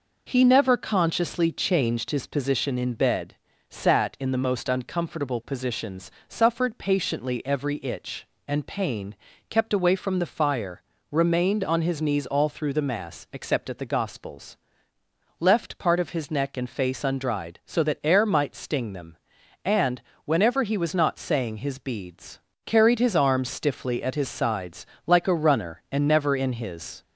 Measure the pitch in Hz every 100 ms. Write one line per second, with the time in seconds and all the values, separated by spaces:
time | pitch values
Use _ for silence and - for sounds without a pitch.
0 | _ _ - 247 254 262 262 247 - 202
1 | 165 - 170 - 165 - - 170 117 117
2 | - 143 - 147 131 135 - 123 123 113
3 | 131 101 87 _ _ _ _ - 180 135
4 | 107 - 131 131 127 127 - 127 123 175
5 | 170 160 131 120 - 131 127 113 107 92
6 | - - _ - 233 - 247 - - 196
7 | - 139 127 123 135 143 143 143 135 98
8 | - - - _ - 147 - - 175 110
9 | 98 - _ _ _ 220 226 202 180 185
10 | - 185 170 - 147 135 98 90 _ _
11 | _ 151 170 165 180 214 - 165 165 151
12 | 151 143 139 143 147 - 147 139 143 110
13 | 85 - - - - 139 - 120 127 131
14 | 117 - 82 71 - - _ _ _ _
15 | _ _ _ _ 175 226 - - 180 175
16 | 170 170 147 151 135 - 123 - 131 131
17 | 139 135 127 104 85 - _ - 151 139
18 | 151 190 220 160 147 - - 143 113 95
19 | 82 82 _ _ _ _ - 208 135 123
20 | _ _ - 160 214 262 208 214 170 180
21 | 160 - - 143 120 107 139 131 - 110
22 | 90 85 - - _ _ - 220 220 240
23 | 240 180 135 131 127 - 147 - 127 120
24 | 127 147 135 - 123 104 92 - - -
25 | - 175 190 170 151 127 87 80 _ 143
26 | 147 151 143 135 131 120 110 85 - -
27 | _